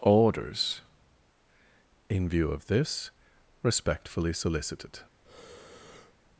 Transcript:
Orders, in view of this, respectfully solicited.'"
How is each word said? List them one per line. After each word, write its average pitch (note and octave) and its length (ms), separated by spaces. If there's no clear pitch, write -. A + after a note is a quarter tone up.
Orders, - 760
in F#2 180
view E2 220
of D2 160
this, - 460
respectfully E2+ 720
solicited.'" - 680